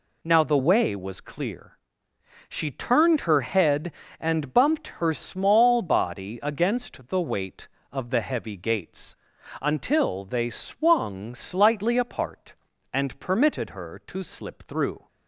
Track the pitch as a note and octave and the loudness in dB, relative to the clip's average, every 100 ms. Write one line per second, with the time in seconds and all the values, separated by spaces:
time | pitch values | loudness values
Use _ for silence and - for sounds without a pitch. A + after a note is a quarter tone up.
0 | _ _ E3 E3 D3 C#3+ C3+ G#3+ E3 G2+ | _ _ 2 2 4 4 4 4 2 -2
1 | F#2+ F#2 - - C3 E2 F2+ _ _ _ | -4 -8 -12 -6 -6 -6 -14 _ _ _
2 | _ _ _ - _ - D#3 - - C4 | _ _ _ -20 _ -8 -6 -8 2 4
3 | E4+ D#4+ - D3+ B2 F#3+ D#3+ D3 D#3+ - | 4 2 4 2 2 2 2 2 -2 -10
4 | - - E3 D#3+ C#3 A#3+ C#4+ D#4 - - | -20 -6 0 0 2 4 4 2 -4 -2
5 | E3 D3 - F#3 G3 G#3+ B3 A#3+ F3 A2+ | -2 -2 -6 -2 4 6 6 2 2 2
6 | F2+ F2 F#2+ A#2 D3 C#3+ F3 A#3+ - - | 2 -4 -8 -6 -6 0 0 0 -6 -16
7 | B2 F#3+ D#3 G#2+ F#2+ - - _ _ C#3 | -4 -2 0 -2 -2 -8 -20 _ _ -8
8 | A#2+ B2 G#2 B2+ A2 G2 A2+ A2+ E2 - | -2 -2 0 -4 -4 -6 -2 -2 -2 -12
9 | - - _ _ - - C#3+ D3+ - D#4 | -14 -14 _ _ -18 -4 -2 -2 0 0
10 | D3+ F#2 G2 B2 A#2 - - - D#4+ D#4+ | 2 -2 -4 -2 -2 -6 -12 -2 2 2
11 | A2 F#2+ G#2+ B2 - F#3 G#3+ A3 A3 A#3+ | 0 -4 -8 -10 -6 4 4 4 0 0
12 | A#3+ - E2 - - - _ _ _ C3+ | -2 -4 -4 -6 -20 -20 _ _ _ -2
13 | C#3 - - G3 D4 - A2+ G2 E2+ F2+ | -2 -6 -2 2 2 0 -6 -6 -10 -10
14 | - F#2+ - - G2+ - - D3 C3 E2 | -10 -8 -8 -8 -10 -10 -6 -2 -2 -2
15 | _ _ | _ _